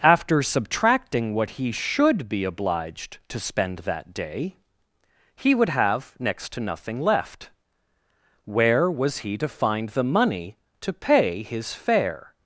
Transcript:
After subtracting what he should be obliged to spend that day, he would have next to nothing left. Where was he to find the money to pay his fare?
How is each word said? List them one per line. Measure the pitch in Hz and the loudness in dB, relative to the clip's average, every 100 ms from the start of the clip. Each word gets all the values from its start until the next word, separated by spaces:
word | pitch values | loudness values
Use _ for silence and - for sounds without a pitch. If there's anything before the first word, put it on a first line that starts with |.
After | 156 170 - 156 | 6 6 4 0
subtracting | 131 135 107 - 220 254 - 127 113 | 2 -2 -2 0 2 2 0 -2 0
what | 107 107 | -2 -2
he | - 127 | -2 -4
should | 107 - - 302 226 107 | -4 -4 2 2 2 -2
be | 104 | -2
obliged | 95 90 98 85 80 80 - - _ | -2 -2 -2 -2 -4 -10 -18 -18 _
to | 117 | -8
spend | - - 92 90 | -4 -2 -2 -2
that | 90 80 - | -4 -4 -6
day, | 92 78 87 180 - _ _ _ _ _ _ _ | -8 -6 -6 -6 -8 _ _ _ _ _ _ _
he | - 269 | -2 2
would | 254 214 | 4 2
have | 131 104 113 - _ | 4 2 2 -4 _
next | 120 92 - | -4 -4 -8
to | - | -6
nothing | 107 85 - 117 | -6 -6 -8 -4
left. | 175 214 - - - _ _ _ _ _ _ _ _ _ | 0 0 -2 -16 -20 _ _ _ _ _ _ _ _ _
Where | - 104 117 120 180 | -4 2 4 4 2
was | 139 139 - | 0 -2 -2
he | 104 104 | -6 -4
to | 151 | -4
find | - 117 107 110 | 0 0 0 -2
the | 131 | -2
money | 127 180 240 95 87 - _ _ | 0 2 2 -2 -10 -16 _ _
to | - | -10
pay | - - 285 101 87 | -8 2 4 4 -2
his | 110 113 113 | -6 -6 -6
fare? | - - 220 98 71 - _ | -8 0 2 0 -6 -16 _